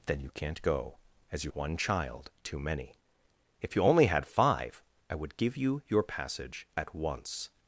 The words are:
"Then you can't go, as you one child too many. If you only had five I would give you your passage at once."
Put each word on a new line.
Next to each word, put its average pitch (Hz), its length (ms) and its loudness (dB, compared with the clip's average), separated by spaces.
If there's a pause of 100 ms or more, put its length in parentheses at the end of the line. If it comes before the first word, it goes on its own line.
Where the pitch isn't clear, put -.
"Then 69 160 -2
you 67 120 -10
can't - 280 -6
go, 65 360 -2 (340)
as 87 120 -6
you 76 100 -6
one 76 240 -4
child 67 540 -2 (120)
too - 160 -6
many. 71 360 -4 (680)
If - 140 -8
you 95 80 4
only 147 240 8
had 76 200 0
five 87 560 2 (280)
I - 40 -2
would 76 220 -8
give 117 200 0
you 135 320 -2
your 107 140 4
passage - 640 -8 (100)
at 80 180 -4
once." 78 540 -6 (180)